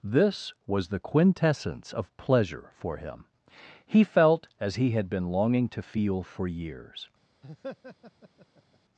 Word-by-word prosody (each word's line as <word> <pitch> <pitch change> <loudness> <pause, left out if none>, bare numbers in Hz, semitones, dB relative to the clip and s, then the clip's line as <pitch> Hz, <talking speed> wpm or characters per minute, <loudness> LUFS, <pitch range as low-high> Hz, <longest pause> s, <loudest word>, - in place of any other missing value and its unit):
This 170 - +1
was 100 -3 -2
the 100 -2 -5
quintessence 160 - +1
of - - -8
pleasure 120 -8 0
for - - -8
him. - - -14 0.6
He 215 0 +6
felt 165 -4 +4
as 100 -2 -4
he 125 +2 +1
had 110 -5 -2
been 90 -3 -3
longing 120 +6 +1
to - - -9
feel 100 -4 -3
for 90 +1 -7
years. 85 -2 -10
110 Hz, 125 wpm, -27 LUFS, 95-155 Hz, 0.6 s, He